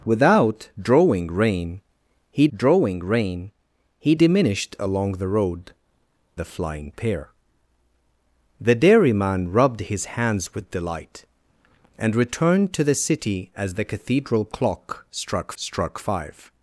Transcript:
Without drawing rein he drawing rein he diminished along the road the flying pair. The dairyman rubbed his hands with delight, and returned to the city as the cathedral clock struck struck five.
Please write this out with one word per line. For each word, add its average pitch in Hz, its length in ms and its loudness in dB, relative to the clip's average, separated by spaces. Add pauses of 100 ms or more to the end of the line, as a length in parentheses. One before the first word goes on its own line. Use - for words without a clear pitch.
Without 123 640 2 (100)
drawing 113 520 4
rein 90 500 -2 (500)
he 143 220 4
drawing 131 500 2
rein 95 480 -2 (480)
he 156 160 2
diminished 165 680 2
along 98 340 -2
the 92 140 -4
road 92 440 -2 (640)
the 85 100 -8
flying 76 460 -8
pair. 98 380 -6 (1300)
The 117 140 4
dairyman 107 760 4
rubbed 113 320 2
his 95 240 -6
hands 113 480 -4
with - 180 -12
delight, 85 540 -8 (720)
and 110 180 -2
returned 170 580 0
to 156 120 -2
the 143 100 2
city 101 600 -4
as 98 200 -6
the 104 100 -4
cathedral 117 600 -2
clock - 640 -6
struck - 440 -6
struck - 440 -6
five. 85 520 -8 (120)